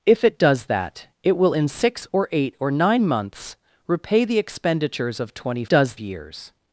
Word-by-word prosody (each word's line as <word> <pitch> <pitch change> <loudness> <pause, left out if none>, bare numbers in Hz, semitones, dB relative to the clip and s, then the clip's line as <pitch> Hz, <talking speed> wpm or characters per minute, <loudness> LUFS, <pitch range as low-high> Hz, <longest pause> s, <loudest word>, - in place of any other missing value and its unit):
If 225 +2 +5
it 225 -2 +3
does 140 -8 +4
that, - - -5
it 185 0 +2
will 180 -1 +4
in 150 -1 +1
six 235 - -2
or 195 +1 +1
eight 140 -5 -1
or 135 +1 -2
nine 200 - +3
months 105 - -5 0.3
repay 205 +7 +1
the 235 -2 0
expenditures 150 - -3
of 120 -2 -7
twenty 120 -2 -6
does 135 -6 +4
years. 95 -8 -12
150 Hz, 180 wpm, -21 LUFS, 125-190 Hz, 0.3 s, If